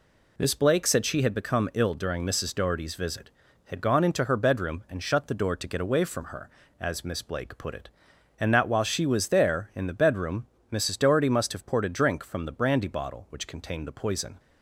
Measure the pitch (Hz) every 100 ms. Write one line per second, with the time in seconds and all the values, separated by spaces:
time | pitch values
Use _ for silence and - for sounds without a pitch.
0 | _ _ _ - 151 - 143 175 - 127
1 | - 151 127 104 - 123 104 113 110 78
2 | 92 87 87 92 90 - 92 85 78 -
3 | 87 - - _ _ _ _ 90 110 135
4 | 175 - 127 120 127 127 82 85 - 92
5 | - 143 - 107 95 87 85 87 92 135
6 | 175 - 76 - - _ _ _ 87 85
7 | 90 85 - 78 62 - - - - _
8 | _ _ _ _ 110 117 113 113 110 -
9 | 156 113 95 185 113 82 104 101 92 87
10 | 156 104 85 98 123 _ _ 110 - 95
11 | 135 156 143 120 - 95 - 120 98 87
12 | 143 82 - 92 80 69 123 139 98 82
13 | 69 62 - 71 - 76 - 82 73 -
14 | 110 95 - 92 _ _